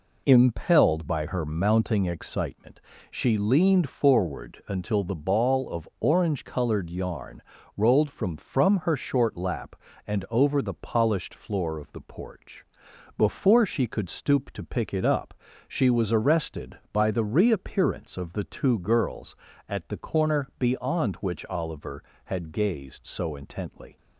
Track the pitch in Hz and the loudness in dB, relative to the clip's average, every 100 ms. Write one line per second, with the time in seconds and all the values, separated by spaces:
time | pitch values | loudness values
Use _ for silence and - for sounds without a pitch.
0 | _ _ - 127 123 - - 170 101 80 | _ _ 6 8 6 2 2 4 4 2
1 | 78 80 78 92 76 80 101 113 110 104 | -2 -4 -2 -4 -2 0 2 2 2 0
2 | 90 87 - 98 80 - - - - - | 0 -4 -6 -4 -4 -8 -20 -20 -20 -20
3 | - - 127 107 104 139 190 190 151 - | -18 -2 0 2 2 4 4 4 0 2
4 | 143 127 87 67 60 - - 95 - 107 | 4 4 2 -4 -12 -14 -6 -6 0 -2
5 | 92 82 80 104 123 131 135 85 80 _ | -2 -4 0 0 2 -2 -2 -8 -8 _
6 | 117 175 170 147 - - 123 107 85 87 | 0 2 0 -4 -6 -4 0 -2 -2 -4
7 | 90 76 55 60 _ - - - 110 135 | -4 -6 -10 -16 _ -20 -18 -2 2 2
8 | 151 - 101 78 - 131 170 202 170 147 | 0 -4 -6 -6 -4 0 2 2 0 -4
9 | - 131 117 - 92 78 - - - - | -2 0 0 0 -4 -4 -8 -18 -20 -18
10 | - 104 90 117 139 143 104 90 - 120 | -4 -4 -2 0 2 2 -2 -8 -4 0
11 | 113 101 - - - 101 85 80 73 85 | 2 0 -4 -18 -4 -2 -2 -4 -8 -14
12 | - - 65 - - - _ _ - - | -14 -12 -12 -14 -20 -20 _ _ -20 -20
13 | - - 110 - 190 233 214 - 123 - | -20 0 0 2 4 4 4 0 -2 -2
14 | 95 - - 143 - - 90 127 110 95 | -4 -6 0 0 0 -12 -6 -4 -2 -2
15 | 117 139 - - - - _ - 131 120 | 0 0 -4 -20 -20 -20 _ 0 2 4
16 | 107 113 117 160 - 92 64 - _ 107 | 2 2 4 2 0 -10 -10 -14 _ 0
17 | 107 107 107 127 226 214 - - 147 65 | 0 0 0 2 4 2 -2 0 0 0
18 | - - 87 104 98 - 135 113 87 117 | -8 -8 -6 -6 -8 -2 0 0 2 0
19 | 82 60 - - - - - 101 - 104 | 0 -6 -14 -20 -20 -20 -8 -8 -6 -10
20 | - 156 156 151 135 _ 123 123 123 175 | -2 0 2 0 -2 _ -2 0 -2 -2
21 | 123 87 95 90 - 90 82 78 76 71 | -2 -2 -4 -4 -6 -6 -4 -6 -8 -10
22 | _ _ - 92 82 92 104 76 67 - | _ _ -8 -6 -4 -2 -2 -2 -10 -16
23 | - - 85 71 71 - 90 - - _ | -14 -6 -6 -6 -10 -8 -8 -10 -20 _
24 | _ | _